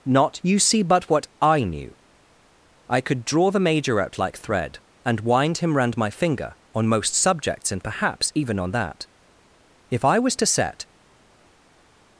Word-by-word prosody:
Not 135 Hz, 0 st, +2 dB
you 185 Hz, +3 st, +2 dB
see 215 Hz, +3 st, +5 dB
but 180 Hz, -3 st, +2 dB
what 150 Hz, -3 st, +1 dB
I 150 Hz, -1 st, +4 dB
knew 75 Hz, -, -8 dB, 0.9 s
I 125 Hz, +1 st, +2 dB
could 130 Hz, -3 st, -3 dB
draw 170 Hz, +10 st, +2 dB
the 205 Hz, -, +1 dB
Major 150 Hz, -, +1 dB
out -, -, -7 dB
like -, -, -3 dB
thread -, -, -5 dB, 0.3 s
and 115 Hz, -3 st, -1 dB
wind 130 Hz, +8 st, +1 dB
him 165 Hz, -4 st, 0 dB
round 120 Hz, -3 st, +1 dB
my 110 Hz, -3 st, -1 dB
finger 150 Hz, +6 st, -3 dB, 0.2 s
on 110 Hz, 0 st, -1 dB
most 110 Hz, -2 st, +1 dB
subjects 185 Hz, -5 st, +1 dB
and -, -, -7 dB
perhaps -, -, -1 dB
even 125 Hz, -9 st, -2 dB
on 90 Hz, -1 st, -4 dB
that -, -, -5 dB, 0.8 s
if 125 Hz, 0 st, -3 dB
I 135 Hz, +10 st, +5 dB
was 245 Hz, +1 st, +1 dB
to 225 Hz, -, +1 dB
set -, -, +1 dB
140 Hz, 165 wpm, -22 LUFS, 115-175 Hz, 0.9 s, see